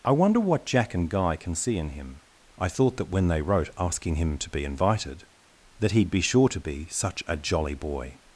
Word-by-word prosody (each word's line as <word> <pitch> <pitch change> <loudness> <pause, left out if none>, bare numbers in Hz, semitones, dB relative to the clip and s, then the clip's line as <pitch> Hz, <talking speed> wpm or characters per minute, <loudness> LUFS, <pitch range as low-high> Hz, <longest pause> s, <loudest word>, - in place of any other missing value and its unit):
'I 125 - +3
wonder 195 +11 +6
what 180 -9 +2
Jack 120 -2 +2
and 85 -2 -1
Guy 90 -4 +1
can 85 +2 -7
see 80 +8 0
in 80 -3 -4
him. 70 -2 -14 0.4
I 90 - -1
thought 130 +4 +2
that - - -5
when 95 -1 +2
they 80 -3 +1
wrote 90 -1 +1
asking 85 -1 -2
him 80 -2 -1
to - - -5
be 70 - -4
invited, 70 +1 -1 0.5
that 110 -2 +1
he'd 110 -1 +4
be 95 - +1
sure 125 +9 +6
to - - -5
be 75 +1 -8
such - - -2
a 85 - -2
jolly 75 -1 -1
boy!' 65 -3 -8
85 Hz, 225 wpm, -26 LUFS, 75-110 Hz, 0.5 s, wonder